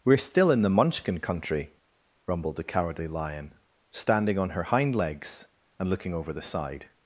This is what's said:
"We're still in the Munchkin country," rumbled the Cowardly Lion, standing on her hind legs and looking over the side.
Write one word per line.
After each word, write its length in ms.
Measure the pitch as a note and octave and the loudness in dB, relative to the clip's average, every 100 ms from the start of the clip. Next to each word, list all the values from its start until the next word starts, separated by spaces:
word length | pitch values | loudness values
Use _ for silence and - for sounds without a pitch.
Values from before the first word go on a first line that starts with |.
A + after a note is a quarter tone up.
"We're 140 | B2+ C3 | 6 4
still 340 | - F3+ F#3 | 6 4 4
in 100 | B2+ | 4
the 80 | G#2 | 4
Munchkin 500 | G2 D#3 - - F2 | 4 4 0 -4 -4
country," 540 | - E2+ - D2+ C#2+ _ _ _ _ _ - | -4 -6 -2 -4 -4 _ _ _ _ _ -6
rumbled 280 | F2 D#2+ | -4 -4
the 80 | D2 | -6
Cowardly 440 | D#2+ F#2+ F2 D#2 D#2+ | -4 -2 -2 -4 -6
Lion, 480 | D#2+ D#2 D2 D2 - _ _ _ | -6 -6 -8 -14 -20 _ _ _
standing 460 | - - G#2+ G#2+ G2 | -2 2 2 2 0
on 140 | F#2 | 0
her 120 | E2+ | -2
hind 320 | E2+ A#2+ C#3+ | 0 2 2
legs 520 | A#2 E2 D2 - - - _ _ _ | 0 -2 -2 -4 -4 -6 _ _ _
and 100 | F#2 | -2
looking 240 | F#2 F#2 | -2 -2
over 180 | E2+ D#2 | -6 -6
the 100 | D#2 | -4
side. 500 | - F2 C#2+ C#2+ - _ | -4 -4 -6 -10 -16 _